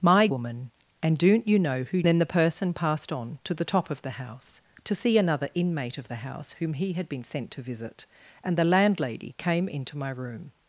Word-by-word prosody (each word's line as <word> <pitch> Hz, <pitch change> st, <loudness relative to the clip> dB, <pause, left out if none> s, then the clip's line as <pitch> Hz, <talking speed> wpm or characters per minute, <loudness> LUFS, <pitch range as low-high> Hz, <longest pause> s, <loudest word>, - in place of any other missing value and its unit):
My 185 Hz, +5 st, +8 dB
woman, 120 Hz, -1 st, -6 dB, 0.3 s
and 160 Hz, 0 st, +4 dB
do 185 Hz, +8 st, +7 dB
n't 230 Hz, -, -5 dB
you 210 Hz, -1 st, +6 dB
know 130 Hz, -7 st, 0 dB
who 180 Hz, +7 st, -1 dB
Then 170 Hz, 0 st, +6 dB
the 170 Hz, -, +4 dB
person 170 Hz, +2 st, +2 dB
passed 155 Hz, -3 st, -1 dB
on 125 Hz, +4 st, -7 dB
to 180 Hz, -, -1 dB
the 170 Hz, 0 st, -2 dB
top 185 Hz, 0 st, 0 dB
of 150 Hz, -3 st, -6 dB
the 135 Hz, -1 st, -8 dB
house, 125 Hz, 0 st, -12 dB, 0.2 s
to -, -, -1 dB
see 225 Hz, +3 st, +3 dB
another 155 Hz, -8 st, +2 dB
inmate 160 Hz, -8 st, -1 dB
of 135 Hz, -, -11 dB
the 120 Hz, +2 st, -8 dB
house, 135 Hz, +2 st, -10 dB
whom 165 Hz, -1 st, -3 dB
he 185 Hz, +6 st, -2 dB
had 180 Hz, -1 st, -4 dB
been 140 Hz, -4 st, -7 dB
sent 120 Hz, -, -7 dB
to 135 Hz, -, -8 dB
visit, 115 Hz, -2 st, -10 dB, 0.4 s
and 180 Hz, -2 st, -1 dB
the 170 Hz, -, +4 dB
landlady 185 Hz, -, +3 dB
came 175 Hz, +2 st, 0 dB
into 140 Hz, 0 st, -7 dB
my 135 Hz, -1 st, -4 dB
room. 125 Hz, -3 st, -9 dB
160 Hz, 225 wpm, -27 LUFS, 130-180 Hz, 0.4 s, My